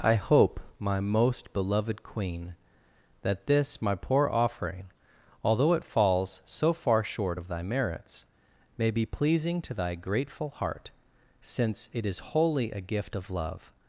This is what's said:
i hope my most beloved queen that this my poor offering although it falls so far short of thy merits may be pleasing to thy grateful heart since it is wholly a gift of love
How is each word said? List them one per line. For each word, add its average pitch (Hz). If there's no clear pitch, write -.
i 113
hope 113
my 98
most 110
beloved 104
queen 87
that 101
this 143
my 101
poor 131
offering 95
although 113
it -
falls 95
so -
far 110
short 90
of 87
thy 85
merits 101
may 113
be 110
pleasing 160
to -
thy 87
grateful 120
heart -
since -
it 113
is 95
wholly 156
a 101
gift 104
of 92
love 85